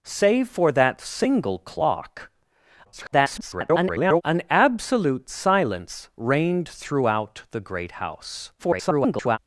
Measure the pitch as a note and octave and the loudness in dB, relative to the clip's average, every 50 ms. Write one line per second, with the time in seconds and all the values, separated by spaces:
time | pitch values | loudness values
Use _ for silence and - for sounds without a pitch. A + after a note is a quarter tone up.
0 | _ - - - G3+ G3+ A3+ B3+ C4 A3+ - - F3 D#3 B2 C#3 C3 B2+ - - | _ -12 -2 2 2 4 4 2 0 -2 -2 2 2 2 4 4 4 2 2 -4
1 | - - - - A3+ B3+ C#4 A#3 - G2 F#2+ F2+ _ - - E3 D#3 D3+ A2 - | -14 -14 -4 -2 0 2 2 0 0 -2 -4 -6 _ -10 -4 0 0 0 0 -2
2 | - - _ - - - _ _ _ _ _ _ _ _ _ _ - _ - - | -6 -14 _ -18 -18 -18 _ _ _ _ _ _ _ _ _ _ -20 _ -20 -20
3 | - - - C#3+ C#3 C#3 - - - - - F2+ F2+ - D#3+ D#3+ F3+ F#3 - D#3+ | -12 2 4 4 4 4 0 -8 -12 -8 -8 -8 0 2 2 2 2 0 0 0
4 | E3 F#3+ D#3 E3+ - D3 D#3+ F3 - _ D3 F3+ B3 C#4+ B3 G#3+ - - C4 A#3+ | 2 2 2 2 2 0 0 0 0 _ 4 4 4 4 2 -2 -4 -2 -2 2
5 | F#3 C#3+ C3 B2+ - - - - - G3 F#3+ G3 E3+ A2+ G2 F2 F2 - - - | 2 0 0 -2 -6 -12 -14 -2 2 2 4 4 2 0 -2 -6 -8 -12 -16 -16
6 | - _ _ - A2+ A#2+ C#3 D3 D#3+ F3 F3+ F3+ E3 - - - - - D3 C#3 | -16 _ _ -6 -2 0 0 2 2 0 0 -2 -4 -6 -12 -16 -8 -4 -2 0
7 | B2+ A2+ G#2+ G#2+ G#2+ G2+ _ - - _ - A2+ F#2+ - F#2+ F2 F2 F2 - - | 2 2 2 0 -2 -6 _ -20 -20 _ -10 -10 -8 -6 -8 -8 -8 -8 -8 -8
8 | F#2 E2+ D#2 - - - - - - - _ _ - F3 D#3+ - - - D#3+ D3 | -8 -8 -10 -12 -14 -14 -14 -14 -14 -16 _ _ -2 -2 -2 0 0 0 0 2
9 | B2+ A#2+ B2 B2+ - B2 A2+ A2+ _ | 2 0 0 -2 0 -2 -2 0 _